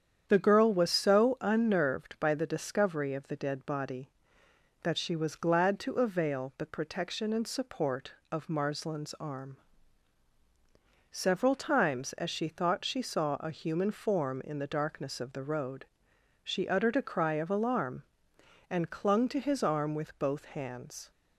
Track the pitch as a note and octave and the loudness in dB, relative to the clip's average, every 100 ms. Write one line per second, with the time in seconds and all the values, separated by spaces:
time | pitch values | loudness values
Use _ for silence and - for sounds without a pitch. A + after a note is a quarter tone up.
0 | _ _ _ G3+ G#3 G#3 A3+ F#3 E3+ - | _ _ _ 4 8 6 6 4 2 2
1 | - G3+ A#3+ - G3 A3 A#3 F#3+ C#3+ C#3+ | 6 6 6 2 0 2 4 4 2 0
2 | - - D#3 D3+ D#3+ D#3 - - G3+ D#3+ | -8 -2 0 2 0 -4 -2 0 2 0
3 | C#3+ C#3 - D3 C#3+ C3+ C#3 C#3 C3+ B2+ | -4 -4 -6 -6 -4 -4 -4 -4 -4 -8
4 | C3+ _ _ _ _ _ _ _ F3 D#3 | -12 _ _ _ _ _ _ _ -4 -2
5 | - E3 D#3 - E3+ E3+ F#3 G3+ C4+ - | -2 -2 -2 0 2 4 4 2 -2 0
6 | A#3+ F3+ D#3 C3+ C3 - D#3 - D3+ - | 0 2 0 -2 -6 -8 -8 -6 -6 -4
7 | F3 - G#3+ A3 A3+ - B3+ - D3 B2+ | -6 -4 -2 -2 -2 -4 -6 -2 0 0
8 | - - _ D#3+ - D3+ C#3+ D3 E3 D#3 | -8 -20 _ -8 -2 -2 0 -2 -6 -8
9 | D3+ - D#3 C3 C3+ C3 _ _ _ _ | -10 -10 -8 -8 -12 -18 _ _ _ _
10 | _ _ _ _ _ _ _ _ _ _ | _ _ _ _ _ _ _ _ _ _
11 | _ - F#3+ F#3 B3+ C4+ - C#4 E3+ B2 | _ -2 0 4 2 2 0 2 4 0
12 | C3+ - E3+ - D#3 - F3 G3 - C4 | -6 -6 -6 -4 -6 0 0 0 -2 -4
13 | - F#3 D3+ C#3+ D#3+ D3+ E3 D#3+ G3+ G#3+ | -4 -2 0 -2 -6 -6 -4 0 -2 -2
14 | - F#3+ C3+ C3 - D3 C#3+ D3+ D3+ - | 0 0 0 -4 -6 -6 -4 -2 -2 -4
15 | C#3 - B2+ C#3 C3+ D#3 C3 C3+ - _ | -10 -8 -8 -8 -4 -4 -4 -8 -16 _
16 | _ _ _ _ - - - F#3 A3+ F#3+ | _ _ _ _ -8 -4 0 2 4 2
17 | - - D#3+ D#3 D#3+ G3+ A#3 B3 C3 C#3 | -2 0 0 0 0 0 0 0 -2 -6
18 | - _ _ _ _ - _ F3+ E3 - | -14 _ _ _ _ -20 _ -2 -2 0
19 | G#3 G3+ B3+ D4 C#4 C#4 F#3 D3+ D3+ D3+ | 2 4 2 0 -2 0 0 0 0 -4
20 | D#3 - C#3+ D3 - D#3 C3 B2 C#3 - | -6 -4 -2 -2 -8 -10 -8 -10 -14 -16
21 | - _ _ | -18 _ _